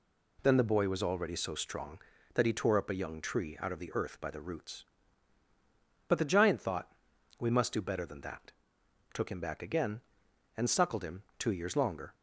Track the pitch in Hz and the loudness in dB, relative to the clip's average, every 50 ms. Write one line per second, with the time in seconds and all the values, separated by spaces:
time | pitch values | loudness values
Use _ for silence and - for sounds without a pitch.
0 | _ _ _ _ _ _ _ - - 139 131 131 120 104 110 104 101 95 95 92 | _ _ _ _ _ _ _ 2 4 6 6 6 6 4 4 4 4 2 0 0
1 | 101 87 92 87 85 78 87 - - 95 80 - - - - 76 71 73 80 - | 0 0 0 -2 -2 -4 -4 -4 -4 -6 -4 -6 -6 -6 -6 -6 -6 -8 -10 -16
2 | - - _ _ _ _ _ - 117 117 113 - - 120 107 101 95 - 98 92 | -20 -20 _ _ _ _ _ 2 2 2 2 2 4 4 4 4 4 0 -4 -2
3 | 92 80 80 80 - - - 120 90 78 78 - 92 92 90 82 87 85 - 110 | -2 -4 -4 -6 -8 -2 -2 -2 -2 -2 -6 -6 -6 -6 -4 -6 -8 -6 -4 -4
4 | 87 - - - - 76 76 76 73 87 87 76 _ - - - - _ _ _ | -4 -4 -8 -8 -8 -8 -8 -8 -8 -8 -8 -8 _ -14 -16 -16 -18 _ _ _
5 | _ _ _ _ _ _ _ _ _ _ _ _ _ _ _ _ _ _ _ _ | _ _ _ _ _ _ _ _ _ _ _ _ _ _ _ _ _ _ _ _
6 | _ _ 175 151 160 143 170 202 214 214 202 107 - 110 92 90 - _ _ _ | _ _ 0 0 2 4 6 6 6 6 4 2 -2 -4 -4 -4 -6 _ _ _
7 | _ _ _ _ _ _ - _ 117 117 117 123 117 - - 110 95 98 95 87 | _ _ _ _ _ _ -10 _ 0 2 2 2 2 2 -2 -4 -2 -2 -4 -4
8 | 87 80 78 71 67 69 - - _ - _ _ _ _ _ _ _ _ _ _ | -4 -6 -8 -12 -10 -12 -12 -12 _ -20 _ _ _ _ _ _ _ _ _ _
9 | _ _ - - 110 - 101 90 85 80 78 - - 98 147 165 135 107 107 120 | _ _ -4 -4 -4 -4 -4 -6 -4 -6 -6 -6 -6 -2 0 0 0 0 -2 -6
10 | _ _ _ _ _ _ _ _ _ _ _ - 120 117 - - 180 - - 101 | _ _ _ _ _ _ _ _ _ _ _ -2 -2 0 4 2 2 2 2 -4
11 | 87 82 82 95 - _ _ _ - 117 98 85 85 90 - 147 135 104 82 73 | -4 -6 -8 -10 -14 _ _ _ -2 0 0 0 -2 -2 0 0 0 0 -2 -6
12 | 73 - _ _ | -12 -14 _ _